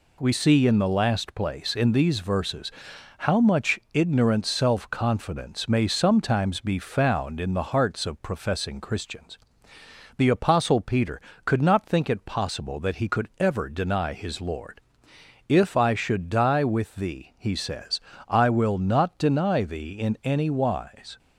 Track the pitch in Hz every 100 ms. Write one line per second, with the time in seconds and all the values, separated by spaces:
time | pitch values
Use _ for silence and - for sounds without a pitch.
0 | _ _ 127 127 156 147 127 110 95 95
1 | 110 110 - - 87 67 - - 117 117
2 | 170 123 92 98 90 71 - - - -
3 | - - - 202 226 165 - - _ 143
4 | 175 135 117 107 - - 127 110 - -
5 | 117 113 - 71 64 - - 113 107 -
6 | 180 226 - 107 98 90 104 95 - -
7 | 135 87 67 80 90 92 80 139 117 -
8 | - 78 - 90 - 92 - 69 - 107
9 | - - - - _ _ _ - - -
10 | - - 127 120 - 165 - 127 - 123
11 | 110 - - - - 131 160 202 - 170
12 | 147 107 - - 98 - 69 71 92 92
13 | 110 110 113 _ 190 127 69 80 92 98
14 | 80 71 87 - 87 73 - - _ _
15 | _ - - _ - 151 196 127 117 110
16 | - 104 85 110 123 147 139 113 107 -
17 | 95 67 - _ 110 87 - - - -
18 | - - - 107 120 113 110 98 95 120
19 | 170 _ 151 143 190 170 87 80 78 101
20 | 110 107 131 143 156 135 127 78 60 -
21 | - - _